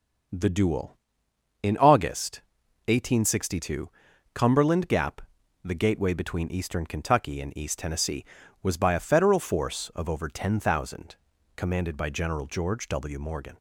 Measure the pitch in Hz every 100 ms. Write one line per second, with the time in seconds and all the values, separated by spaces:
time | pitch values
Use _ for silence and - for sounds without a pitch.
0 | _ _ _ 92 98 90 92 67 - _
1 | _ _ _ _ _ _ 101 107 143 139
2 | 78 - - - _ _ _ _ - 123
3 | - 120 107 120 - 90 - 73 76 _
4 | _ _ _ - 120 131 147 170 175 98
5 | 73 - - _ _ _ 87 85 107 101
6 | 95 90 87 87 82 92 - 87 80 78
7 | - 123 - 71 69 - 76 - 85 80
8 | - 71 - - - _ 95 85 92 85
9 | - 156 196 190 - 87 67 - - -
10 | 85 76 78 - 98 107 101 80 65 50
11 | - - _ _ _ - 90 90 85 73
12 | 76 69 82 78 67 - 85 117 - 73
13 | 73 71 73 78 67 64